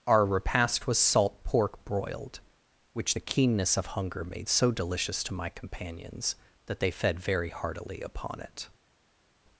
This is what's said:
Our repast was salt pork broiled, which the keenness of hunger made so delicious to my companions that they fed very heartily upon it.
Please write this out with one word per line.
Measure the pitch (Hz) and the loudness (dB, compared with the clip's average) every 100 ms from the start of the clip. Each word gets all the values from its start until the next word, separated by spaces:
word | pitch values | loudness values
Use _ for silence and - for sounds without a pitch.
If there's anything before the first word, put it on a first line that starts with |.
| - | 6
Our | 110 | 6
repast | 101 95 - 123 117 - - | 6 2 2 2 2 0 0
was | 117 | 2
salt | - 113 101 - | 4 6 4 0
pork | - 123 104 - | 0 2 2 -2
broiled, | - 98 - - 127 - _ _ _ _ _ | -4 -4 -2 -8 -10 -14 _ _ _ _ _
which | 117 - | -6 -2
the | 110 | -4
keenness | - - 127 110 92 - | 0 4 4 4 2 0
of | - | -2
hunger | - 95 90 | -4 -4 -6
made | 87 87 92 | -8 -6 -2
so | - 123 | 2 2
delicious | 110 87 90 - - | 2 -2 -2 -2 -4
to | - | -4
my | 92 85 | -6 -6
companions | - - - 87 85 - - - - _ _ - | -8 -12 -10 -10 -10 -12 -6 -6 -6 _ _ -10
that | 104 | -2
they | 95 | -2
fed | - 101 87 | 0 -2 0
very | 87 92 85 | -2 -2 -2
heartily | - 82 82 - - | -6 -8 -8 -10 -10
upon | - - - - | -8 -8 -8 -10
it. | - - - _ _ _ _ _ _ _ _ | -12 -14 -16 _ _ _ _ _ _ _ _